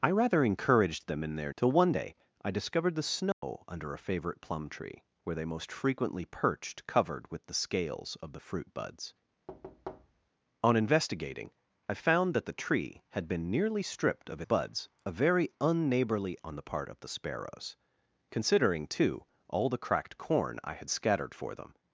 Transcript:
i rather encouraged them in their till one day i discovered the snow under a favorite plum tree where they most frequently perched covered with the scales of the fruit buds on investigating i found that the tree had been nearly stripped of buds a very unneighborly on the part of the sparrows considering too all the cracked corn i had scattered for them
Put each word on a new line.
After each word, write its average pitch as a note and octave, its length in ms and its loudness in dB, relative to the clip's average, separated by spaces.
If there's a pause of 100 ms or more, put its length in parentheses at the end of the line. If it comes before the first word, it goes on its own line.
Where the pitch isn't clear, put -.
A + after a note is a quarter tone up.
i C3+ 60 4
rather G3 340 4
encouraged G#2 640 4
them D#2 160 -2
in D#2 120 -2
their D2+ 220 -4
till B2+ 160 4
one F3+ 180 6
day D2+ 240 0 (300)
i G3+ 80 -2
discovered F3 420 0
the D#3 80 -2
snow - 680 -4
under D2+ 260 -6
a - 100 -12
favorite F2 380 -2
plum D#2 280 -6
tree - 320 -12 (220)
where F2 100 -4
they D#2+ 100 -4
most D#2+ 280 -6
frequently B2 520 -2
perched - 640 -2
covered E2 460 2
with - 160 -10
the - 60 -10
scales - 680 -2
of D#2 100 -10
the C2+ 140 -14
fruit - 260 -6
buds - 420 -10 (1500)
on A2+ 120 6
investigating G#2+ 760 0 (360)
i G#2 60 -2
found E3+ 400 2
that A#2 120 0
the - 80 -6
tree - 560 -2
had F2 180 -4
been E2+ 240 -2
nearly G#3 320 0
stripped - 460 -2
of D#3 140 -8
buds D#2+ 440 0 (160)
a G2 80 -6
very D3+ 380 2 (100)
unneighborly B2+ 840 2
on D#2+ 100 -8
the D2 80 -8
part C#2+ 260 -6
of A#1+ 120 -16
the - 80 -14
sparrows - 680 -8 (540)
considering G#2+ 560 2
too D#2+ 380 0 (240)
all A2 220 2
the A#2+ 80 0
cracked - 400 -2
corn D2+ 460 0
i D2+ 100 -6
had - 160 -12
scattered E2 440 0
for G#1 220 -8
them - 180 -16 (200)